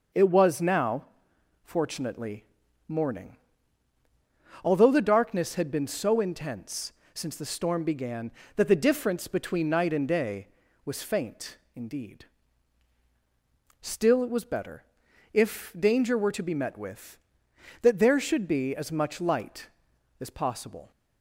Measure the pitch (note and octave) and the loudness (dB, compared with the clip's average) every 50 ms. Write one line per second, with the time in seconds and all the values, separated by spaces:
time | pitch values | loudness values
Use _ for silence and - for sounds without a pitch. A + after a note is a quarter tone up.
0 | _ _ _ F3+ G3 F#3+ E3+ F#3+ F#3+ F#3 D3+ - E3+ F3 F#3+ E3+ C3 A2 A2+ C#3+ | _ _ _ 4 4 6 8 6 6 6 4 2 0 2 2 2 2 0 -2 -4
1 | - _ _ _ _ _ _ _ _ _ _ _ _ - - F3 D3+ - - - | -6 _ _ _ _ _ _ _ _ _ _ _ _ -4 -2 -2 -2 -2 -4 -6
2 | C3 A#2 - - A#2 A2 G#2 G#2 _ _ _ _ _ _ _ _ _ - D#3 D#3+ | -6 -6 -6 -6 -8 -8 -8 -10 _ _ _ _ _ _ _ _ _ -6 -4 -2
3 | D#3 C#3 A2+ F2+ F#2+ G2 - _ _ _ _ _ _ _ _ _ _ _ _ _ | -2 -2 -4 -8 -12 -18 -20 _ _ _ _ _ _ _ _ _ _ _ _ _
4 | _ _ _ _ _ _ _ _ _ - - - - E3 F#3 E3+ A3 C4 C4 D4+ | _ _ _ _ _ _ _ _ _ -20 -20 -6 0 0 6 6 6 6 6 4
5 | G3 G#3 G#3 A3+ A#3 - - F#3 E3 - - F#3 E3+ D3 C3+ D3+ C#3+ B2+ - - | 4 4 4 2 2 0 -2 -4 -4 -2 -2 -4 -4 -2 -2 -2 -2 -4 -6 -4
6 | - G3+ A3 A#3 G#3 F#3 E3 - D3+ D#3 A#2 F#2 D#2+ - - - - - _ _ | 0 2 2 2 0 -2 -6 -8 -10 -10 -10 -10 -12 -12 -10 -10 -10 -12 _ _
7 | _ _ _ - - D#3+ - - D3+ - - - - E3+ F3 E3+ D#3+ E3 D#3 B2+ | _ _ _ -10 -10 -10 -10 -10 -10 -10 -6 -4 -2 -2 -2 0 -2 -2 -4 -4
8 | C3 A#2+ A#2+ A#2 A2+ A2+ - - - - _ - G3+ - G3+ D#3 E3 C#4+ - - | -4 -6 -6 -6 -8 -10 -12 -16 -20 -8 _ -2 4 4 4 4 6 2 2 2
9 | - A3 F3+ E3+ - - - F3+ - - G3 F3 D#3+ D3+ D#3+ E3+ F3 E3+ D#3 D3 | 0 -2 -2 -2 -6 -6 -6 -6 -4 -2 -2 -2 0 0 0 0 0 0 0 -2
10 | C#3 C3 E3+ E3+ C3+ G#2+ G2+ G2 G2 _ _ _ _ _ _ _ _ C#3+ C3+ - | 0 0 0 -2 -2 -4 -6 -8 -10 _ _ _ _ _ _ _ _ -10 -10 -10
11 | - - - G3 C3 G#2 - _ - - - _ _ _ _ B2+ A#2+ A2 D3+ C#3+ | -6 -4 -2 -2 -2 -4 -10 _ -16 -16 -16 _ _ _ _ -12 -10 -8 -8 -10
12 | A#2 F#2+ - _ - _ _ _ _ _ _ _ _ _ _ _ _ _ _ _ | -10 -12 -16 _ -20 _ _ _ _ _ _ _ _ _ _ _ _ _ _ _
13 | _ _ _ _ _ _ _ _ _ _ _ _ _ _ _ _ - - - - | _ _ _ _ _ _ _ _ _ _ _ _ _ _ _ _ -12 -12 -6 2
14 | A3 A3 B3 B3+ B3 A#3+ A#3+ A#3 - - C3+ A2 F#2+ - E2 - _ _ _ _ | 6 6 6 6 4 -2 -4 -4 -4 -4 -6 -6 -6 -8 -16 -18 _ _ _ _
15 | _ _ _ _ _ _ - G#3+ A3+ G#3 - - - - - F3 F#3+ G#3 A3+ C4 | _ _ _ _ _ _ 2 2 2 2 0 -12 -16 -16 -8 0 2 2 4 2
16 | B3+ G#3+ B3 A3+ G3+ G3+ G3 - F#3 E3+ E3 C#3+ C3 A2+ - G#2 G#2 F#2+ G2 - | 2 2 0 0 0 0 -2 -2 -4 -4 -2 -2 -2 -4 -6 -8 -10 -10 -10 -14
17 | - - - _ _ _ _ _ _ _ _ _ - - - - - A#3+ A3+ E3 | -18 -20 -20 _ _ _ _ _ _ _ _ _ -20 -20 -18 4 4 4 6 6
18 | G#3+ A#3+ C#4+ C#4+ C#4 - E4 C#4 G3 D#3+ D#3+ C#3 C3 C3+ C#3 D3+ D3+ - D#3+ D#3 | 6 6 6 4 2 0 -2 -2 0 0 0 0 0 -2 -4 -6 -6 -4 -2 -2
19 | D3+ D3 - - F3 E3+ D#3 A#2+ G2+ - _ - - - _ _ _ _ _ _ | -2 -2 -4 -4 -2 -2 -2 -2 -4 -8 _ -20 -20 -20 _ _ _ _ _ _
20 | _ _ _ _ B2 - _ - D3+ B2+ A2+ - - E2+ E2 E2 C#2+ _ _ _ | _ _ _ _ -14 -14 _ -4 -4 -4 -4 -6 -14 -14 -16 -16 -18 _ _ _
21 | _ _ _ _ | _ _ _ _